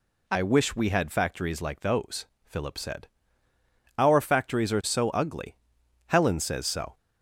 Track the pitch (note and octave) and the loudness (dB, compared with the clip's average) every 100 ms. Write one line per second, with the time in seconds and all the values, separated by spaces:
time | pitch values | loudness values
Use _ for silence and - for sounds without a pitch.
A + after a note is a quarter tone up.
0 | _ _ _ F#2+ F#2+ C3+ - - G#2+ G2 | _ _ _ -2 4 2 2 -2 0 0
1 | D#2+ - F2+ - E2+ D#2 D#2+ D2 G2 A#2 | 0 0 -2 -2 -6 -4 -6 -4 -2 -2
2 | - - - _ _ E2 C#2+ - - - | -4 -12 -14 _ _ -8 -8 -8 -10 -10
3 | - _ _ _ _ _ _ _ _ - | -14 _ _ _ _ _ _ _ _ 2
4 | C#3 D3+ - C3+ - A#2+ A2 G#2+ - - | 4 4 4 0 2 -2 0 0 0 0
5 | A#2 - D#3 - - _ _ _ _ _ | 0 0 -4 -6 -12 _ _ _ _ _
6 | _ E3+ D3 D#2+ - C2+ - - - - | _ 4 4 0 -2 -4 -4 -6 -8 -14
7 | _ _ | _ _